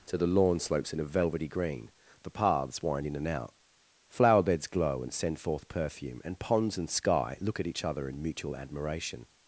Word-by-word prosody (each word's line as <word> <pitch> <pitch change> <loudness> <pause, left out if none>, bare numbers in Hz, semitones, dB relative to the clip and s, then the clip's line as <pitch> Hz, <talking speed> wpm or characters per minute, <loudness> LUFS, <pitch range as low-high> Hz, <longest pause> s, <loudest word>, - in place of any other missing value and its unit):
To - - -2
the 85 0 +2
lawn 90 -1 +5
slopes - - -1
in 80 - -3
a 75 - -1
velvety 80 0 0
green; 80 -4 -4 0.3
the - - -10
paths 65 -2 +1
wind 70 +1 -1
in 75 0 -4
and 75 +3 -3
out; 75 -7 -4 0.5
flower - - +7
beds - - +1
glow 65 -2 0
and 65 - -8
send 80 -2 -1
forth - - -4
perfume; 60 -4 -5
and 90 +3 -7
ponds 110 -3 +2
and 80 -3 -3
sky - - +2
look 100 0 -3
at 90 - -2
each 85 - -4
other 75 -4 -3
in 70 +3 -8
mutual 80 -5 -5
admiration. 75 0 -6
80 Hz, 205 wpm, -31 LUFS, 70-85 Hz, 0.5 s, flower